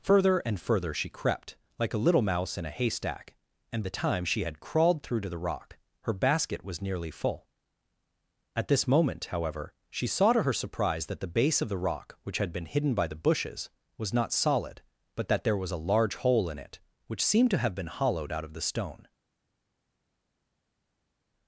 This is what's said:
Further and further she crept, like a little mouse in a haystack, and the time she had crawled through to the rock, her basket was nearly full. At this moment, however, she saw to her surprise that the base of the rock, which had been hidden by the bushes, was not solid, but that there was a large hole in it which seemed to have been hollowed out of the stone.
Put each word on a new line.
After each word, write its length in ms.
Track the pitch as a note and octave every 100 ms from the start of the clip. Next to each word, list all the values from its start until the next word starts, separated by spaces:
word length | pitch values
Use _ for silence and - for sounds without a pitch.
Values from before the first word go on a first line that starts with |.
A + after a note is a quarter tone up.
Further 380 | - G3 F#3+ F#3
and 200 | - G2+
further 340 | - G#2+ E2+
she 160 | D2 F2
crept, 480 | - C3 - - - _ -
like 160 | A#2
a 60 | G#2+
little 240 | C3 E3+
mouse 340 | G#2 F2+ F#2 -
in 80 |
a 60 | D#2+
haystack, 640 | - B2 - F2+ - - _ _ _ _
and 120 | A2+
the 100 | F#2+
time 340 | - D#3+ F#2+
she 180 | F2+ A2
had 180 | E2+ D#2
crawled 400 | - D#3+ E3+ E3
through 200 | - A#2
to 80 | F#2+
the 80 | E2
rock, 400 | F2 D2 - - _ _
her 120 | -
basket 500 | F#2+ C3 D#3 - -
was 180 | F#2+ E2+
nearly 300 | G2 F2+ E2
full. 360 | - B2+ D#2 _ _ _ _ _ _ _ _ _ _ _
At 120 | - A2
this 200 | C3 -
moment, 380 | C#3+ D3+ -
however, 480 | - F2 E2 D2+ D2+ _ _
she 180 | - A#2+
saw 260 | - G3+
to 100 | A#3+
her 100 | C3
surprise 540 | A2+ - - G2 E2 -
that 140 | E2+
the 60 | F2+
base 340 | A#2 C#3+ -
of 80 | A2
the 80 | F#2+
rock, 420 | F2+ C#2+ - -
which 160 | - -
had 140 | G2
been 120 | F2
hidden 300 | F2 D3 D3
by 120 | G#2 E2
the 80 |
bushes, 540 | D#2+ D#3 E3 - - - _ _ -
was 160 | G#2+
not 200 | A#2+ A2+
solid, 480 | - D#3 C3 D#2 - _ _ _
but 140 | - A2
that 160 | G2+
there 120 | A#2 G#2
was 140 | F2+
a 60 | E2+
large 400 | E2 G#2+ A2 -
hole 320 | B2+ B2 F2
in 100 | D2
it 220 | - - _ _ _
which 180 | A2+
seemed 260 | - A3 B3
to 80 | D3+
have 160 | A2+
been 120 | F#2 E2+
hollowed 460 | - C3+ E2+ D2
out 120 | D#2+
of 100 | D#2
the 80 | D#2
stone. 440 | - A#2 F2+ - - _ _ _ _ _ _ _ _ _ _ _ _ _ _ _ _ _ _ _ _ _ _ _